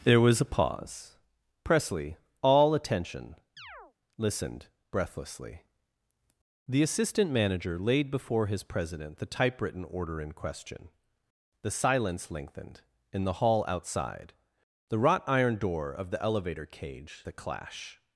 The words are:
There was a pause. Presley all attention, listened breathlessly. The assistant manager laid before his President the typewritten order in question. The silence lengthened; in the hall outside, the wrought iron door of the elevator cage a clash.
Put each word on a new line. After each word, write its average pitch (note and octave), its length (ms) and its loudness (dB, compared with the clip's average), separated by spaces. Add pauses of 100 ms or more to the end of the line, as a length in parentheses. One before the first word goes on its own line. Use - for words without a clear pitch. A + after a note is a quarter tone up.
There A#2+ 180 8
was A#2+ 200 6
a C#3 40 4
pause. - 720 -4 (460)
Presley D#2+ 540 0 (240)
all C#3+ 320 6
attention, F2 640 -4 (840)
listened G2+ 480 -2 (240)
breathlessly. - 720 -6 (1040)
The C3+ 140 4
assistant G3+ 480 2
manager F#2+ 480 2
laid C3+ 320 2
before A#2 340 0
his G2+ 180 -2
President D#2 540 -6
the - 80 -8
typewritten A2 600 -2
order D#2+ 360 -6
in D#2 120 -8
question. - 560 -10 (760)
The G#2 80 -2
silence A2+ 600 0
lengthened; - 520 -12 (280)
in F#2+ 140 -2
the F#2 160 -2
hall A2+ 260 4
outside, B1+ 680 -6 (560)
the A2 80 0
wrought D#3 280 4
iron B2+ 300 2
door E2+ 340 -2
of F2+ 200 -8
the G2 100 -4
elevator F2+ 460 -2
cage C#2 600 -14
a D#2+ 60 -10
clash. - 680 -10 (160)